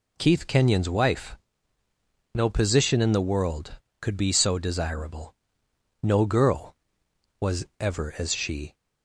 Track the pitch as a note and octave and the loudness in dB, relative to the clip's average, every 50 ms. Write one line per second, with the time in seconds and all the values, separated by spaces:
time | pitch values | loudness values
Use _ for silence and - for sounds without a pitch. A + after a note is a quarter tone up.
0 | _ _ _ _ - D#3 F3 E3 - - - C3+ C3 B2 G#2+ F#2 F2 E2+ F2 G#2 | _ _ _ _ 2 2 2 2 0 0 2 4 4 6 4 2 2 0 0 0
1 | B2+ C3 F2+ - - - - - _ _ _ _ _ _ _ _ _ _ _ _ | 2 0 0 -2 -6 -16 -18 -18 _ _ _ _ _ _ _ _ _ _ _ _
2 | _ _ _ _ _ _ - A2+ A2+ A2+ - - A2 G2+ A2 C#3 C3+ - C3 A#2+ | _ _ _ _ _ _ -4 -2 -2 0 0 0 0 4 4 2 4 4 2 2
3 | A2+ A2+ G#2+ G2+ F#2 F#2 G2 G2 F#2 E2+ D#2 D2+ D2 - - - _ _ _ _ | 2 4 2 2 2 0 0 0 0 -2 -4 -6 -10 -14 -16 -18 _ _ _ _
4 | - A2+ G2+ F#2+ G2+ F#2+ F#2 - - G2+ F#2 F2+ E2+ F2+ E2+ F2 E2 D#2+ D#2+ D#2 | -6 -6 -2 -2 -2 0 2 2 2 2 0 -2 -2 -4 -4 -2 -4 -4 -4 -6
5 | D#2 D#2 D#2+ D#2 D#2+ - _ _ _ _ _ _ _ _ _ _ _ _ _ _ | -8 -10 -10 -12 -14 -14 _ _ _ _ _ _ _ _ _ _ _ _ _ _
6 | - G#2+ G#2 G2+ A2 G#2 A2 A#2 C3+ C3 - - - - _ _ _ _ _ _ | 0 2 4 4 4 2 2 2 4 2 2 0 -6 -18 _ _ _ _ _ _
7 | _ _ _ _ _ _ _ _ G#2 F#2+ F2+ F2 - _ _ _ A2 G#2 F2+ - | _ _ _ _ _ _ _ _ -2 -2 -2 -4 -6 _ _ _ -4 -4 -2 -4
8 | D#2 D2+ - - F2 D#2+ - - - - D#2+ C#2+ C#2+ C#2+ _ _ _ _ _ _ | -6 -6 -6 -6 -6 -4 -4 -6 -4 -6 -6 -8 -8 -12 _ _ _ _ _ _